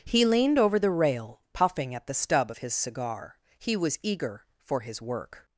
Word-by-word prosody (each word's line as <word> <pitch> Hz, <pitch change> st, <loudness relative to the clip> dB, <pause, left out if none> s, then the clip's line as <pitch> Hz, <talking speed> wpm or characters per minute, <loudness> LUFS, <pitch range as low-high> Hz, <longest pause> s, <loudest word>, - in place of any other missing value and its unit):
He 235 Hz, 0 st, +5 dB
leaned 250 Hz, +5 st, +5 dB
over 210 Hz, -2 st, +5 dB
the 200 Hz, -1 st, +3 dB
rail, 125 Hz, -9 st, 0 dB
puffing 160 Hz, -9 st, 0 dB
at 120 Hz, 0 st, -11 dB
the 140 Hz, -, -5 dB
stub 130 Hz, -2 st, +2 dB
of 115 Hz, 0 st, -11 dB
his 125 Hz, -1 st, -3 dB
cigar. 120 Hz, -2 st, -4 dB, 0.2 s
He 225 Hz, -2 st, -1 dB
was 165 Hz, -6 st, -1 dB
eager 195 Hz, -, -4 dB
for 135 Hz, -3 st, -4 dB
his 115 Hz, 0 st, -10 dB
work. 120 Hz, 0 st, -9 dB
135 Hz, 195 wpm, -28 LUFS, -, 0.2 s, He